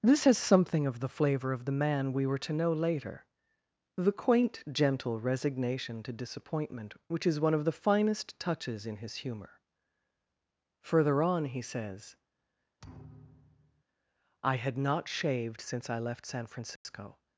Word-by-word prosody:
This 285 +7 +7
has 260 -5 +8
something 170 -6 +5
of 120 -3 -4
the 135 0 -3
flavor 135 -3 +1
of 125 -2 -5
the 140 - -1
man 140 -2 +1
we 135 0 +1
were 135 +1 0
to 155 +2 -5
know 165 +2 +2
later; 160 -3 -2 0.7
the 195 +2 +3
quaint, 240 +1 +3
gentle 130 -5 +1
resignation 125 -2 -2
to 125 - -8
disappointment 125 -2 -7
which 165 +3 -3
is 160 -4 +3
one 155 0 +3
of 155 0 +1
the 165 - +3
finest 210 +2 +1
touches 125 - -4
in 110 -2 -7
his 110 0 -10
humor. 110 -8 -9 1.2
Further 150 -3 +4
on 170 -2 +2
he 130 -2 -6
says: 110 -4 -9 2.3
"I 135 +1 +2
had 130 +1 -3
not 140 +4 0
shaved 120 - -2
since 125 0 -7
I 115 -1 -2
left 120 +1 -6
San 120 -3 -6
Francisco. 115 +2 -12
135 Hz, 150 wpm, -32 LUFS, 120-160 Hz, 2.3 s, has